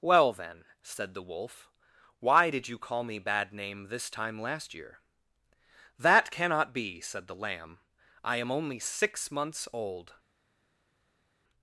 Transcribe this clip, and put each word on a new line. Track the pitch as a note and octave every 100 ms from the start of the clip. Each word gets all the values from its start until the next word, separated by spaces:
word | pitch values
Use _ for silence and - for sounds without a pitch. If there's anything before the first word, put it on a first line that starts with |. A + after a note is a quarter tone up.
"Well, | E3 F3 C#3
then," | F#2+ E2+ E2+ - _
said | - - G2
the | F#2+
Wolf, | F2+ E2+ A#2 - - _ _ _ - _
"why | A#2 D#3 E3+
did | C#3 -
you | A#2+
call | - A#2+
me | A#2+ G#2+
bad | G2 G#2 G2+
name | G2+ G2+ G2+ G2
this | A#2+ -
time | - A2 A2
last | A2+ D#3 -
year?" | D#2+ - - _ _ _ _ _ _ _ - - _
"That | D3+ G3 -
cannot | - F3 D#3 D3+
be," | B2 G#2 E2+
said | - G#2 F2+
the | F#2
Lamb; | G#2 F2+ D#2+ E2+ _ _ _ _
"I | A2+ A#2+
am | A#2+
only | C#3 D#3 A#2+
six | - - G#3 - -
months | C#3+ D3+ D#3 -
old." | A#2+ G#2 F2+ F2 - _ _ _ _ _ _ _ _ _ _ _ _ _ _